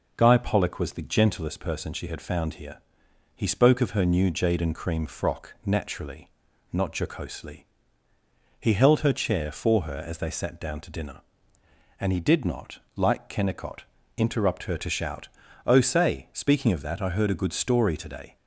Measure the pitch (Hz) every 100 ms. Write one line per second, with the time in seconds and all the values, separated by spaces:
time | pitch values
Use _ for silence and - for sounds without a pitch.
0 | _ - 117 123 - 104 90 - 90 -
1 | 78 - 110 - 78 - - 76 - 73
2 | 80 82 - 87 80 - 71 71 _ _
3 | _ _ _ _ 98 - 123 123 113 107
4 | 90 87 95 85 87 87 82 80 - 80
5 | 78 - 87 69 - - 101 101 - -
6 | 73 71 - _ _ _ _ 90 90 -
7 | 92 - 71 - 76 78 _ _ _ _
8 | _ _ _ _ _ _ 117 101 135 156
9 | 147 131 - 92 76 - 117 110 80 71
10 | 78 82 82 - 85 76 80 76 - 82
11 | 73 67 _ _ _ _ _ _ _ _
12 | 95 92 85 160 107 65 - - _ -
13 | 95 120 - - 98 - - - - _
14 | _ - 113 120 98 - - 85 87 -
15 | 78 78 - _ - - - 131 120 170
16 | 160 67 - - - 143 113 82 73 85
17 | 95 90 104 92 95 - - 123 107 78
18 | 76 71 73 _